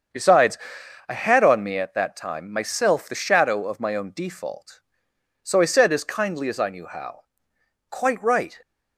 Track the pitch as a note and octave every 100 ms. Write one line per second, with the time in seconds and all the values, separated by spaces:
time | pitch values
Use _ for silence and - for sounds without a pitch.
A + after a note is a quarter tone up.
0 | _ C3+ - E3+ A#2 - - - - -
1 | - B2 G#3+ B3+ F#3+ A2+ G2+ F#2+ F#2 G#2+
2 | F#2+ - G2 D#2 F#2 G#2+ G#2+ - A3+ D3+
3 | - - - F#3+ C3+ G#2 G2 G#2 A2 G#2
4 | G2 F#2 F3+ F3 D2 - - - _ _
5 | _ _ _ _ - F#3+ E3 C4+ A3 D3
6 | - - G#3 D3+ C3+ A#2 G2+ F#2 E2+ D#2+
7 | C2 - _ _ _ _ _ _ _ -
8 | C4 A3 A3 A#3+ - - _ _ _